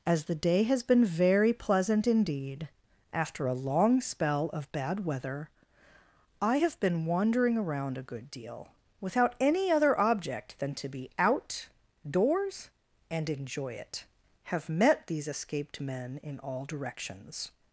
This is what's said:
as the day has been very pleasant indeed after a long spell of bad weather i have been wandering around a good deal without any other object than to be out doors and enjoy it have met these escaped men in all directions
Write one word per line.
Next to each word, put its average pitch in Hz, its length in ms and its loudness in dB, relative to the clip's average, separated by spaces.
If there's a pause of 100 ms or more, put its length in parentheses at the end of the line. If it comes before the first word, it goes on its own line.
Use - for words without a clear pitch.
as 170 180 2
the 170 120 -2
day 175 280 4
has 247 180 2
been 240 240 6
very 185 480 4
pleasant 214 540 2
indeed 151 640 0 (440)
after 156 320 -4
a 127 80 2
long 151 480 2
spell 151 480 -2
of 151 220 -8
bad 160 340 -4
weather 139 460 -6 (920)
i 226 160 2
have 311 240 0
been 170 260 0
wandering 226 520 2
around 143 400 -2
a 131 120 -10
good 123 220 -10
deal 117 400 -12 (300)
without 247 400 0
any 339 320 2
other 294 260 4
object 180 600 -2
than 139 160 -4
to - 140 -8
be 135 300 -10
out - 480 0 (420)
doors 302 600 0 (420)
and 160 180 -2
enjoy 135 440 -6
it - 320 -12 (400)
have 165 240 -4
met 196 400 4
these 151 180 -4
escaped - 540 -8
men 131 420 -8
in 143 160 -10
all 135 260 -8
directions 127 880 -10 (220)